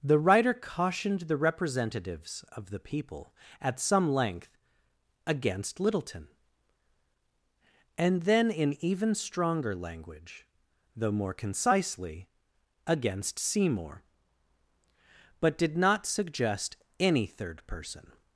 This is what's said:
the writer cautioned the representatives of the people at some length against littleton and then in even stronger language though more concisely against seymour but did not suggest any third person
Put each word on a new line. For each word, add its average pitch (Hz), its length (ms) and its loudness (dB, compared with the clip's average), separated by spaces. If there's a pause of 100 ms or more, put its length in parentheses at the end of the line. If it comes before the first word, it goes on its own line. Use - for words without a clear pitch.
the 147 160 6
writer 214 340 6
cautioned 185 680 -2
the 160 160 0
representatives 120 1040 -2 (100)
of 98 180 -12
the 101 80 -8
people - 540 -8 (280)
at 131 180 -2
some 185 320 4
length 113 380 0 (760)
against 123 520 -2
littleton 180 480 -2 (1700)
and 175 260 2
then 226 260 4
in 156 340 2
even 196 300 2
stronger 165 600 0
language 82 720 -12 (480)
though 110 160 0
more 101 240 0
concisely 95 920 -2 (600)
against 117 500 -2
seymour 104 680 -2 (1400)
but 156 180 2
did 160 200 2
not 190 300 4
suggest 131 680 -2 (220)
any 156 280 4
third 82 400 -10
person - 440 -10 (240)